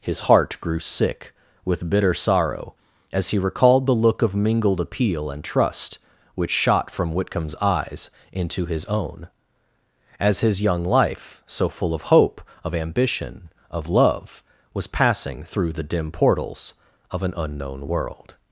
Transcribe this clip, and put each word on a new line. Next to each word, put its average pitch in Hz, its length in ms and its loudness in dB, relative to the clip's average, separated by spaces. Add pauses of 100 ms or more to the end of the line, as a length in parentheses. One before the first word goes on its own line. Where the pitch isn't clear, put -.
His - 200 -4
heart 90 380 4
grew 82 200 -4
sick - 540 -2 (300)
with 90 260 -2
bitter 95 260 2
sorrow 78 580 0 (380)
as 95 160 -2
he 107 100 0
recalled 127 480 4
the 131 80 2
look 113 280 2
of 104 120 0
mingled 104 460 2
appeal 82 500 -2
and 73 140 -8
trust - 540 -2 (380)
which 90 140 -2
shot - 400 2
from 85 220 -2
Whitcomb's 82 480 -4
eyes 90 500 -2 (220)
into 87 340 -2
his 80 200 -4
own 82 420 -4 (920)
as 101 220 2
his 101 220 2
young 90 220 0
life, 98 600 0
so - 240 -2
full 82 240 -2
of 78 100 -6
hope, - 380 4 (200)
of 80 120 -4
ambition, 82 760 -4 (200)
of 82 180 -6
love, 90 540 0 (320)
was 95 120 -4
passing 78 580 0
through 85 280 -2
the 78 120 -6
dim 80 280 -4
portals 80 640 0 (360)
of 90 120 -4
an 90 160 -2
unknown 71 500 -6
world. 78 480 -6 (180)